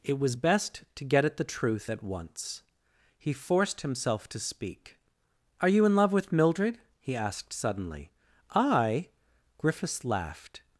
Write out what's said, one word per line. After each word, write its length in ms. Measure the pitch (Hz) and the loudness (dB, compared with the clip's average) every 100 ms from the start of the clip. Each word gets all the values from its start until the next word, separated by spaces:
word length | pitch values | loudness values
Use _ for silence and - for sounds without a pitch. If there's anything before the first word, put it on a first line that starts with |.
It 160 | - 139 | -2 0
was 160 | 139 | 0
best 520 | 123 160 202 - - - | 2 2 2 0 -12 -20
to 100 | - | -14
get 200 | 135 139 | 2 4
at 140 | 147 - | 4 -2
the 60 | |
truth 460 | 156 - 123 107 - | -6 -2 0 0 -4
at 160 | 110 | -8
once. 600 | 101 92 85 - - - _ _ _ _ _ _ | -6 -6 -8 -12 -12 -12 _ _ _ _ _ _
He 140 | 156 | -6
forced 500 | 131 - 180 196 - | -6 0 2 2 -2
himself 460 | 147 127 127 107 - | -6 -4 -2 -4 -6
to 100 | 110 | -10
speak. 580 | - - 98 - - _ _ _ _ _ _ _ | -10 -8 -10 -10 -20 _ _ _ _ _ _ _
"Are 80 | 180 | 4
you 160 | 208 214 | 6 6
in 100 | 202 | 6
love 160 | 202 | 4
with 220 | 196 - | 2 2
Mildred?" 460 | 160 160 165 214 233 _ _ | 4 4 4 -2 -4 _ _
he 160 | - 123 | -6 -4
asked 380 | 107 - - | -4 -6 -12
suddenly. 580 | - 117 101 90 76 73 _ _ _ _ | -6 -4 -4 -6 -10 -14 _ _ _ _
"I?" 560 | 202 277 175 113 120 180 _ _ _ _ _ | 0 2 2 2 0 -6 _ _ _ _ _
Griffiths 460 | 151 - 175 - | -2 -2 -6 -6
laughed. 600 | 127 101 80 76 - - _ | -2 -2 -4 -12 -18 -20 _